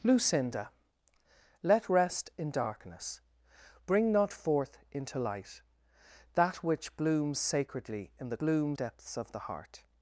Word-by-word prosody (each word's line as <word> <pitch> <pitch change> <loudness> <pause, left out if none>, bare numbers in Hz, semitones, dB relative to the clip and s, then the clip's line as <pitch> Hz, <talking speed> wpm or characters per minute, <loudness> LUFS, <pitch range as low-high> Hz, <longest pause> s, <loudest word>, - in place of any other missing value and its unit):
LUCINDA 160 - +4 0.9
Let 210 +5 +5
rest 180 -1 +3
in 160 -3 -4
darkness, 105 - -5 0.6
bring 210 +5 +4
not 205 -1 +4
forth 145 -7 0
into 140 0 -6
light, 100 -5 -5 0.7
that 175 +1 +3
which 160 -2 -1
blooms 155 -2 +1
sacredly 130 - -1
in 130 - -8
the 115 - -4
blooms 150 -2 +1
depths 125 -5 -7
of - - -8
the - - -8
heart. - - -11
150 Hz, 125 wpm, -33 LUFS, 125-180 Hz, 0.9 s, Let